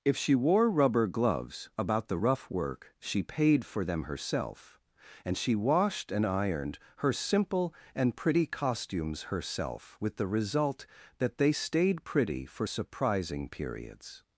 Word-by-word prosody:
If 140 0 +3
she 145 - +3
wore 170 - +6
rubber 135 - +4
gloves 100 - -1
about 110 0 0
the 95 - -2
rough 130 +9 +1
work, 70 -8 -5
she 100 - -1
paid 150 +1 +3
for 100 -4 -4
them 85 -3 -3
herself; 70 -2 -5 0.5
and 90 0 -2
she 120 -4 +1
washed 165 - +2
and 105 +1 +2
ironed 95 -8 -1 0.2
her - - +1
simple 185 -4 +1 0.2
and 125 -3 +2
pretty 165 +1 +3
costumes 95 - -3
herself - - -5
with 105 0 -4
the 105 - -1
result 120 +8 0 0.3
that 125 +3 -2
they 145 +1 +6
stayed 170 +4 +1
pretty 65 +1 0
for - - -5
surprising 80 -8 -2
periods. - - -10
115 Hz, 145 wpm, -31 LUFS, 95-150 Hz, 0.5 s, wore